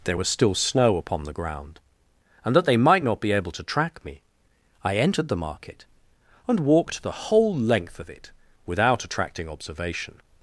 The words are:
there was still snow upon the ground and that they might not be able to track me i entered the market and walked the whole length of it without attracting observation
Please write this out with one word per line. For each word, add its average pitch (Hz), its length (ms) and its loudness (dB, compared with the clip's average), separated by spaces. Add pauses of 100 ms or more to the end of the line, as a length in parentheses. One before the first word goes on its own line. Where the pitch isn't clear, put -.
there 90 140 -2
was 92 140 -2
still 101 260 2
snow 117 420 2
upon 78 260 -6
the 73 100 -10
ground 78 460 -10 (640)
and 120 100 0
that 180 100 6
they 123 120 4
might 156 260 6
not 113 180 0
be 104 120 0
able 90 200 0
to - 100 -12
track - 420 -4
me 71 180 -14 (640)
i 98 120 0
entered 160 320 0
the 95 80 -2
market - 480 -10 (640)
and 233 140 0
walked 139 420 2
the 98 80 -6
whole 214 440 2
length 113 440 0
of - 100 -14
it - 220 -20 (340)
without 110 400 2
attracting 82 440 -6
observation 82 720 -10 (220)